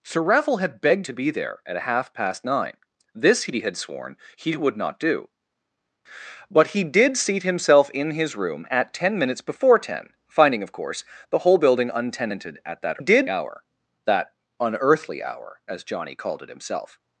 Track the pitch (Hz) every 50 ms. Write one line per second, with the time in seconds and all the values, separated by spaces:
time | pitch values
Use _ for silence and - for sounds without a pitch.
0 | _ - - 165 165 175 220 285 302 311 262 185 190 170 127 - - 147 - 202
1 | 180 - 123 120 131 151 151 90 73 57 50 - _ - 90 87 - 127 120 120
2 | - - _ - 107 95 92 - - 123 139 127 92 62 - _ _ _ _ _
3 | _ _ _ 110 120 175 240 240 - - 123 113 107 104 90 - - - 71 65
4 | 62 65 67 _ - - _ _ - 160 160 151 156 135 107 107 92 78 - _
5 | 147 165 131 69 - _ _ _ _ _ _ _ _ _ _ _ _ _ _ _
6 | _ - - - - - - - - _ - 156 156 - - 202 185 151 135 196
7 | 240 285 269 - - - 196 196 185 185 180 175 - - 147 143 139 - - 139
8 | 143 160 151 156 160 147 120 104 95 85 76 76 82 - 127 123 127 - - -
9 | 170 190 220 190 143 127 120 - - - 147 _ - 262 233 214 - - 90 58
10 | - - _ _ _ _ _ - 151 143 127 104 98 - - - 80 69 87 -
11 | - - - - - _ - 170 - 180 190 180 156 135 127 120 123 120 - 120
12 | 120 123 117 - 123 107 101 98 - 85 73 - _ - 85 _ - 82 78 -
13 | 135 143 208 262 277 - 95 87 76 57 - - _ _ _ _ _ _ _ _
14 | _ - 101 92 - _ _ _ _ _ _ _ 120 113 110 - 131 135 156 151
15 | - - 80 69 - 64 62 - - - - _ _ - 98 90 - - 110 90
16 | 82 71 69 - - 98 78 - 71 71 - 65 - - 104 78 - - _ _
17 | _ _ _ _